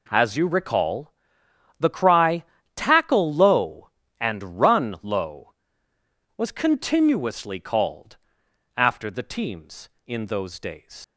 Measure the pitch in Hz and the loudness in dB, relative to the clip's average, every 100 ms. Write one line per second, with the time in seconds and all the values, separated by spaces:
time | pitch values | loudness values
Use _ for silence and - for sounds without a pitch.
0 | _ 107 120 110 175 180 - 110 80 107 | _ 2 2 0 0 -2 0 -2 0 -4
1 | 147 _ _ _ _ _ _ _ 160 - | -10 _ _ _ _ _ _ _ -4 2
2 | 185 170 165 170 - _ _ - - 320 | 4 6 4 0 -10 _ _ -8 2 2
3 | - 247 160 147 196 147 85 78 - _ | 4 0 0 4 4 4 0 -8 -20 _
4 | _ _ 117 107 95 87 160 226 120 87 | _ _ -6 -4 -10 2 4 4 -2 -8
5 | 104 101 80 73 - _ _ _ _ _ | -4 -4 -4 -10 -20 _ _ _ _ _
6 | _ _ _ - 226 - 320 302 - 330 | _ _ _ -8 -8 -2 0 0 0 2
7 | 311 233 120 - 107 95 - 113 90 76 | 2 2 -4 -6 -10 -10 -2 0 0 -4
8 | - - _ _ _ _ _ - 123 - | -20 -20 _ _ _ _ _ 0 0 0
9 | 110 95 123 - 185 87 76 - - _ | -8 -8 -8 -6 -6 -8 -14 -20 -20 _
10 | - 120 107 104 95 - 92 78 _ - | -8 -8 -4 -4 -6 -10 -12 -12 _ -20
11 | - | -20